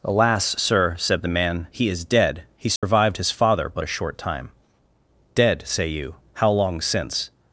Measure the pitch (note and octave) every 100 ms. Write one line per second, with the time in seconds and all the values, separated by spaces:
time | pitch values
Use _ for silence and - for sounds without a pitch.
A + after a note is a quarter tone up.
0 | G#2 G2+ A#2 G#2+ - - - G#2 F2 F2
1 | - F2+ E2+ F2 F2 E2+ E2+ - A2+ F2
2 | E2+ A#2 E2+ C2 - _ A2+ - G2 A2
3 | G#2+ F#2 - - A2+ G2 D2 E2+ D#2+ -
4 | E2 - - D2 C2 _ _ _ _ _
5 | _ _ _ - A#2+ D#2+ - - E2 D2+
6 | C#2 - _ - A2 G2+ F#2+ E2+ - G2+
7 | C2 - - _ _